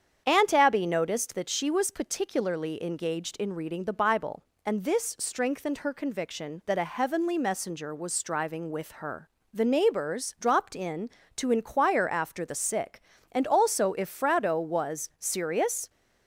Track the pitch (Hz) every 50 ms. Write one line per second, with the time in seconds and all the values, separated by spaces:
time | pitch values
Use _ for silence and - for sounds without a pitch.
0 | _ _ _ _ _ 262 311 381 427 403 330 285 285 277 220 208 180 170 170 165
1 | 165 165 - 233 - - - 190 175 - - - 269 294 311 381 392 - _ -
2 | 254 _ - - 392 - - 285 208 185 175 160 156 160 160 - - 170 170 156
3 | 175 165 165 165 175 - - - 208 202 185 170 160 160 170 175 185 214 202 214
4 | 208 214 226 214 - - - - _ _ _ _ _ 214 214 208 185 262 370 466
5 | - - - - - - - - 247 254 285 - - 302 285 - - 285 269 -
6 | 294 277 208 190 165 - - - 165 147 151 175 _ - 196 185 170 165 - -
7 | 254 262 302 330 339 339 349 330 262 196 190 - - 190 170 151 151 147 156 151
8 | 170 175 - - - - 165 151 160 160 160 160 170 160 156 156 160 - - -
9 | 160 147 117 80 160 _ _ _ _ _ - 208 226 240 262 294 392 453 277 190
10 | 147 151 175 247 - - - _ - 233 262 370 - - - 208 185 175 156 165
11 | 208 233 - - _ _ _ - - 247 233 220 220 - - 277 285 359 392 240
12 | 185 - - 170 160 - - - 165 - 147 - - - 247 202 - - - -
13 | _ _ _ _ _ _ - 269 269 - - 370 453 440 - - 208 190 190 -
14 | 190 - - - 262 285 330 349 220 180 160 160 170 156 170 170 147 139 160 156
15 | - - _ _ - - - 190 170 156 165 220 359 466 - - - - _ _
16 | _ _ _ _ _